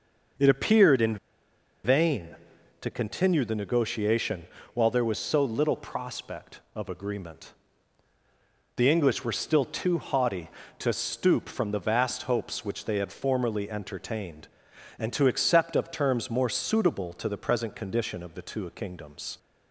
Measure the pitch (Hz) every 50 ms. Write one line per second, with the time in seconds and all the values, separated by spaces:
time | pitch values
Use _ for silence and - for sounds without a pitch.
0 | _ _ _ _ _ _ _ - 139 135 135 - - - 220 220 202 165 139 120
1 | 113 113 110 101 _ _ _ _ _ _ _ _ _ _ _ _ - 123 131 151
2 | 165 170 143 101 87 80 - - - - - _ _ _ _ _ - 117 _ -
3 | 113 107 - - 180 190 180 151 123 101 110 107 101 - 123 120 117 - - 113
4 | 104 107 113 113 - - 104 85 82 - - - - - _ 120 113 113 113 123
5 | 120 113 107 - - - - 147 143 120 113 120 151 151 131 - - - - 127
6 | 127 127 - - - - 90 82 - - - - _ _ _ 110 101 98 90 80
7 | 98 101 101 101 90 82 80 - - - - _ _ _ _ _ _ _ _ _
8 | _ _ _ _ _ _ _ _ _ _ _ _ _ _ _ - 123 135 160 170
9 | 147 135 113 - - 120 107 - - - 156 151 127 - - - - 185 175 156
10 | - - - 135 127 120 101 90 82 - - - - - - _ - 123 107 -
11 | - - - - - 185 170 120 - - - - 113 104 104 104 - 110 110 120
12 | 127 127 - - - - 127 117 - - - - - 104 98 - - - 107 101
13 | 101 92 - - - 135 131 127 123 117 107 107 101 - 104 107 101 - 101 90
14 | - - 113 110 101 87 78 76 78 - _ _ _ _ _ - - - - -
15 | 113 117 - - 143 131 - - - - - - 127 - - 135 110 - - -
16 | 147 135 127 120 - - 117 127 131 117 - - - - - 220 190 160 104 -
17 | 92 87 87 - - 107 101 95 - - 123 113 117 107 - - 107 95 92 120
18 | 110 - - 87 87 87 80 90 - - - 113 95 85 - - 113 92 90 80
19 | 80 73 73 - - - - - _ _ _ _ _ _